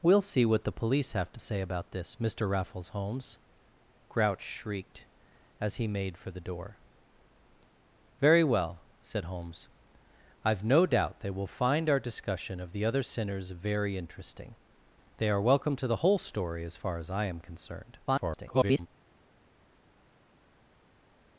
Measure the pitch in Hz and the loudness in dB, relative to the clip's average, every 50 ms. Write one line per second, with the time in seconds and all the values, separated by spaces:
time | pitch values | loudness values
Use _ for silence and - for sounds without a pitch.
0 | - 170 190 208 196 - - 135 120 113 110 107 - - - - 120 113 131 147 | 8 8 6 6 6 4 4 4 6 6 4 4 2 -2 -2 0 0 2 2 2
1 | 135 - - 104 92 - - - - - 110 98 95 90 95 87 87 - - 92 | 0 0 0 0 -2 -2 -4 -6 -4 -2 -2 -2 -2 -2 -2 -4 -4 -4 -6 -6
2 | 87 - - - 113 110 - - 113 98 98 95 90 - - 95 90 - - 101 | -6 -6 -4 -2 -2 -2 0 0 0 0 2 0 -2 -2 -6 -10 -10 -6 -6 -4
3 | 98 101 113 139 - - - - _ _ _ _ _ _ _ _ _ _ _ _ | -4 -4 -4 -6 -8 -10 -14 -14 _ _ _ _ _ _ _ _ _ _ _ _
4 | _ _ - 117 107 107 98 - - - - - - 110 104 98 - _ _ - | _ _ 0 2 2 2 2 -2 -8 -12 -12 -10 -6 -4 -4 -6 -6 _ _ -20
5 | - _ _ _ - _ _ _ - _ _ _ 107 107 - - 113 107 101 101 | -20 _ _ _ -20 _ _ _ -20 _ _ _ -4 -2 -2 -2 -2 -2 0 -2
6 | 98 95 87 - - 98 85 90 82 92 90 85 87 - 104 - - - _ _ | -2 -4 -6 -8 -12 -10 -10 -8 -8 -6 -8 -6 -8 -10 -12 -18 -20 -20 _ _
7 | _ _ _ _ _ _ _ _ _ _ - _ - _ _ _ _ _ _ _ | _ _ _ _ _ _ _ _ _ _ -20 _ -20 _ _ _ _ _ _ _
8 | _ _ _ _ 139 147 165 170 165 143 117 98 85 82 87 - - - - _ | _ _ _ _ 6 6 8 6 6 4 4 2 2 0 -4 -10 -18 -20 -20 _
9 | - - - 107 85 85 92 87 85 85 85 - - - _ _ - - _ - | -16 -6 -6 -6 -4 -4 -6 -6 -8 -8 -10 -12 -14 -14 _ _ -20 -20 _ -20
10 | _ _ - _ - - - _ - 110 110 92 101 113 131 160 185 160 127 107 | _ _ -20 _ -20 -20 -20 _ 0 0 0 2 2 4 6 6 6 4 2 2
11 | 87 82 - - - 98 95 95 98 - - - 127 123 143 160 165 151 143 135 | 2 0 -4 -6 -6 -6 -4 -4 -6 -6 -2 0 0 2 2 2 2 2 0 0
12 | 120 120 - - - - 95 92 - - 98 90 90 85 90 101 104 113 127 139 | 0 -4 -6 -4 -2 -4 -4 -4 -4 -8 -8 -8 -8 -6 -2 0 0 2 2 0
13 | 127 - - 120 107 101 98 98 92 90 92 85 90 104 104 104 104 101 98 92 | -2 -2 -2 -2 -2 -2 -2 -4 -4 -6 -8 -4 -2 0 0 0 0 0 -2 -4
14 | 87 - - - - - - - - - 113 - _ _ _ _ _ _ _ - | -6 -8 -12 -12 -12 -12 -10 -12 -12 -14 -16 -20 _ _ _ _ _ _ _ -20
15 | - - - - 113 107 104 101 101 120 135 135 - 151 143 - - 117 113 107 | -20 -20 -4 -2 0 2 2 4 4 4 4 4 2 -2 -2 -2 0 -2 0 2
16 | - 185 208 185 - - - 104 92 85 82 85 85 85 - - - 98 85 85 | 4 4 4 2 0 -4 -4 -4 -4 -2 -4 -6 -6 -8 -8 -6 -4 -4 -4 -4
17 | 80 82 92 101 107 95 87 85 - - 85 - - - 85 85 - - - - | -4 -4 -2 -2 -2 -2 -4 -6 -10 -12 -10 -10 -8 -8 -8 -12 -12 -16 -20 -8
18 | - - 131 139 - 85 78 - - - - 131 123 101 135 - 87 - _ _ | -2 -2 0 0 0 -2 -4 -4 -10 0 2 2 4 4 4 2 0 -8 _ _
19 | _ _ _ _ _ _ _ _ _ _ _ _ _ _ _ _ _ _ _ _ | _ _ _ _ _ _ _ _ _ _ _ _ _ _ _ _ _ _ _ _
20 | _ _ _ _ _ _ _ _ _ _ _ _ _ _ _ _ _ _ _ _ | _ _ _ _ _ _ _ _ _ _ _ _ _ _ _ _ _ _ _ _
21 | _ _ _ _ _ _ _ | _ _ _ _ _ _ _